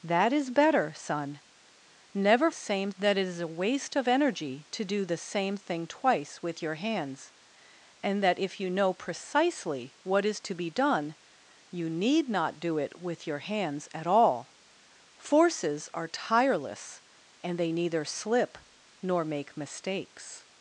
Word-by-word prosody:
"That 175 +8 +4
is 290 -3 +1
better, 285 - +5
son. 145 -1 -5 0.7
Never 220 +10 +5
same 200 -8 -2
that 200 +1 +3
it 195 - +2
is 175 -2 -7
a 170 - -3
waste 205 - -2
of 270 -3 +1
energy 155 - +1
to 225 - -4
do 200 0 -1
the 170 -3 -2
same 200 +3 -2
thing 170 -4 -6
twice 230 - 0
with 170 0 -5
your 160 -1 -3
hands 160 - -5 0.7
and 200 +1 0
that 180 -2 +4
if 195 +1 -4
you 185 -1 -2
know 190 0 +3
precisely 180 - -2
what 200 +2 +2
is 210 -1 0
to 195 - -7
be 175 -1 -4
done, 165 - +1 0.6
you 170 -2 -5
need 245 - +2
not 195 -5 -1
do 165 -3 -1
it 145 +4 -4
with 170 -2 -7
your 150 -3 -3
hands 150 -3 -4
at 160 +2 -7
all. 225 +5 +5 0.6
Forces 290 - +3
are 165 - -5
tireless, 235 +9 +1 0.4
and 175 0 -4
they 165 -1 +1
neither 165 -2 -1
slip 215 +11 0 0.4
nor 180 -3 +1
make 145 -2 -6
mistakes." 155 +4 -8
185 Hz, 155 wpm, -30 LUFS, 165-215 Hz, 0.7 s, better